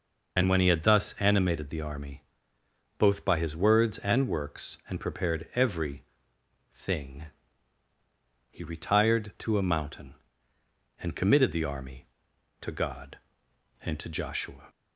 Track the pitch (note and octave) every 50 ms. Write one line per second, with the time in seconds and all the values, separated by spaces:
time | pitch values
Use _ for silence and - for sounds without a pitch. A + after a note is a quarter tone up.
0 | _ _ _ _ _ _ _ F#2 F2+ F#2 F#2 F#2 F#2 F2+ F2 D#2+ D#2+ A2 G#2+ G#2
1 | - - - - G2+ G2+ G#2 G2+ F#2 F2+ E2+ D2+ D2 C#2+ E2 D#2+ D2+ D2+ D2 D2
2 | C#2+ C#2+ C#2+ D2 _ _ _ _ _ _ _ _ _ _ _ _ _ _ _ _
3 | G#2+ G2+ G2 - - F2+ F2 E2 E2 D#2+ D#2 D#2+ F#2+ G#2+ A2 A2+ A#2 A2+ G#2 -
4 | - G2+ G#2 C3 C#3 A2 F2 D#2 C#2+ C#2+ - - - - - - _ - F#2 F2
5 | - F2+ - - F#2+ E2+ E2 D2+ D2+ - - B2 C3 A#2 F2+ E2 D#2 D2 C#2 C#2
6 | _ _ _ _ _ _ _ _ _ _ _ _ _ _ _ - - - F#2 D#2
7 | C#2+ C2+ C2+ C#2 D2+ D2+ _ _ _ _ _ _ _ _ _ _ _ _ _ _
8 | _ _ _ _ _ _ _ _ _ _ _ - F2 D#2+ E2+ D#2+ - - G#2 G#2
9 | G#2+ A2+ A2+ A2+ G#2+ A2+ - _ - A2+ G#2+ G2+ F#2+ F2+ E2+ D#2 D2+ D2 - -
10 | D2 C2+ C2+ _ _ _ _ _ _ _ _ _ _ _ _ _ _ _ _ _
11 | - E2+ D2+ - F#2+ G2 B2+ D3 C3 F#2+ D#2 E2+ D#2 D2 C#2+ C#2 C2+ C2 C2 C2+
12 | - _ _ _ _ _ _ _ _ _ _ _ - F2 D#2 D#2 E2+ C#2+ C2+ C2+
13 | C2 C#2+ - - _ _ _ _ _ _ _ _ _ _ _ _ - E2 D#2 D2+
14 | - E2+ D2+ - D2+ C#2 C#2+ - - - C#2+ C#2 - - _ _ _ _ _